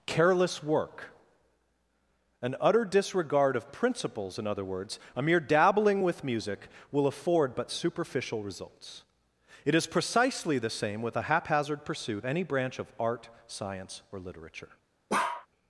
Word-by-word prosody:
Careless 180 +1 +3
work, 150 +1 -2 1.3
an 125 +2 -3
utter 230 +1 +5
disregard 180 -9 +2
of 140 +4 -5
principles, 235 - -3
in 110 - -4
other 100 -1 -4
words, 95 +2 -7 0.2
a 125 - -2
mere 170 +4 +5
dabbling 195 +6 +5
with 175 -5 0
music, 110 -6 -4 0.2
will 140 0 +2
afford 140 -2 +1
but 120 - -5
superficial 170 -9 -3
results. 100 -3 -13 0.6
It 145 - +3
is 165 -1 +5
precisely 180 - +2
the 115 -2 -3
same 110 0 -4
with 115 0 -3
a - - -1
haphazard 150 0 +1
pursuit 135 -9 -6
any 170 +9 -1
branch 135 -5 -2
of - - -9
art, 115 0 -3 0.2
science, 95 -4 -9
or 100 - -11
literature. 85 -3 -15
140 Hz, 140 wpm, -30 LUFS, 115-170 Hz, 1.3 s, utter